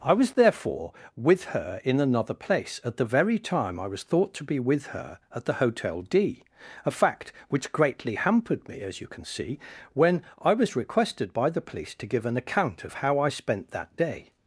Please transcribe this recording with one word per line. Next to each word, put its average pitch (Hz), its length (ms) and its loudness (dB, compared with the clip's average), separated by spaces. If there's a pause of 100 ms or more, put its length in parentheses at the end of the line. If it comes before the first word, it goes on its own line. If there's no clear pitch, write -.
I 156 100 4
was 233 180 4
therefore 113 640 2 (220)
with 156 300 4
her 90 380 -6
in 131 160 2
another 123 340 2
place - 500 -4
at 117 140 -6
the 127 80 2
very 156 320 2
time 101 420 -2
I 92 60 -6
was 98 160 -6
thought - 320 0
to - 100 -12
be 143 160 -2
with 139 280 0
her 69 320 -12 (120)
at - 140 -8
the - 160 -2
Hotel 107 400 0
D, 180 420 0 (440)
a 147 40 0
fact - 400 0 (180)
which - 220 -2
greatly 135 440 0
hampered 214 520 2
me, - 140 -12
as 98 220 -10
you 92 60 -14
can - 180 -14
see, 110 320 -8 (340)
when 165 320 4 (140)
I 185 160 4
was 226 200 2
requested 123 600 -2
by 127 160 2
the 165 100 -4
police - 360 -10
to - 100 -10
give 110 180 -2
an 120 140 0
account 127 480 -2
of - 180 -8
how 143 160 2
I 147 80 2
spent 107 440 -4
that - 260 -8
day. 156 340 -4 (160)